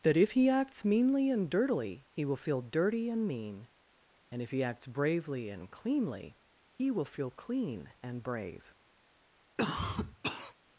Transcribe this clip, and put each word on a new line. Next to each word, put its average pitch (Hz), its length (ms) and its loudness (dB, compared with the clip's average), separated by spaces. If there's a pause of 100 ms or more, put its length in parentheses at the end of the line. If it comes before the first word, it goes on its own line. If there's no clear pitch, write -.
That 156 140 6
if 190 140 6
he 262 180 6
acts 269 340 0
meanly 254 460 4
and 208 180 2
dirtily 147 640 0
he 151 120 -2
will 139 120 0
feel 135 240 -2
dirty 202 480 0
and 226 180 0
mean, 110 400 -6 (640)
and 120 100 -4
if 117 100 -6
he 131 120 0
acts 120 240 -4
bravely 143 640 0
and 95 200 -10
cleanly 151 680 -2 (340)
he 262 180 -2
will 196 160 0
feel 131 260 -4
clean 151 600 -4 (100)
and 123 220 -6
brave. 104 500 -6 (2000)